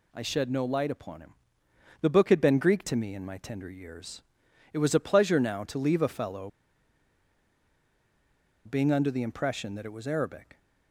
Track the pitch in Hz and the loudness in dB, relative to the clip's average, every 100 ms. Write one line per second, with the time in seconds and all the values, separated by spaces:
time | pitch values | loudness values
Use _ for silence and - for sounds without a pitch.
0 | _ - 113 156 127 135 127 135 147 127 | _ -10 -4 -2 0 -2 -2 -2 -4 -6
1 | - 80 80 _ _ _ _ _ - - | -10 -16 -18 _ _ _ _ _ -20 -2
2 | 156 170 196 175 147 135 170 202 - 123 | 4 4 6 6 6 6 4 2 0 -2
3 | 107 98 95 95 - 107 92 95 87 85 | -2 -8 -10 -10 -12 -12 -12 -14 -16 -16
4 | - - _ _ _ _ _ 156 147 156 | -16 -18 _ _ _ _ _ 0 2 2
5 | - 202 196 165 120 101 107 139 143 165 | 6 4 6 2 2 -2 -6 -4 0 0
6 | 147 - 107 98 98 _ _ _ _ _ | -2 -2 -8 -8 -14 _ _ _ _ _
7 | _ _ _ _ _ _ _ _ _ _ | _ _ _ _ _ _ _ _ _ _
8 | _ _ _ _ _ _ 113 135 143 143 | _ _ _ _ _ _ -4 2 4 4
9 | 143 127 117 - 143 - 107 101 107 110 | 2 0 -4 -2 -4 -4 -8 -8 -10 -10
10 | 120 156 127 82 - - _ _ _ | -6 -4 -4 -8 -20 -20 _ _ _